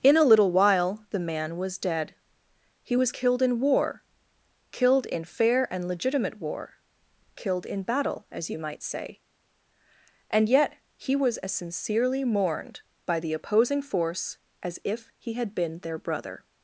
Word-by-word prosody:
In 280 +4 +9
a 320 - +8
little 215 -8 +8
while 195 +2 +4
the 200 - -1
man 165 -1 -3
was 185 +1 -3
dead. 165 -5 -2 0.7
He 245 - -2
was 250 -1 +3
killed 250 +1 +1
in 250 -2 +3
war; 275 +2 +2 0.7
killed 255 +1 +4
in 165 -1 -4
fair 235 +8 +2
and 180 -1 -3
legitimate 245 +9 -1
war; - - -6 0.6
killed 185 -4 -3
in 195 - -4
battle, 245 0 -2
as 165 - -5
you - - -5
might 155 -1 -7
say; - - -6 1.1
and 215 0 +3
yet 275 +4 +5 0.2
he 270 - -1
was 260 -4 +2
as 190 0 -4
sincerely 225 +10 -1
mourned 200 -9 -1 0.2
by 170 -1 0
the 160 -1 -4
opposing 225 - +2
force 180 -10 -2 0.3
as 175 -1 -5
if 220 +3 -4
he 230 - -6
had 230 -3 -4
been 170 -2 -2
their 165 -2 -6
brother. - - -6
205 Hz, 160 wpm, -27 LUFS, 175-250 Hz, 1.1 s, In